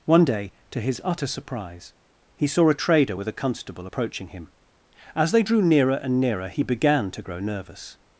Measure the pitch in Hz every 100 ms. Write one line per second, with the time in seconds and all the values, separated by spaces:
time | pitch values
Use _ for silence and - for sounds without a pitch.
0 | - 170 151 107 101 _ _ 120 110 120
1 | - 170 135 - - 120 90 87 - _
2 | _ _ _ _ 143 - 165 147 - 160
3 | 120 95 101 - 135 120 - 87 92 -
4 | 117 - 87 90 80 _ _ _ _ _
5 | - - 160 226 220 226 180 151 131 135
6 | - 127 127 98 92 - 120 120 147 147
7 | 98 101 95 90 104 104 87 80 - -
8 | _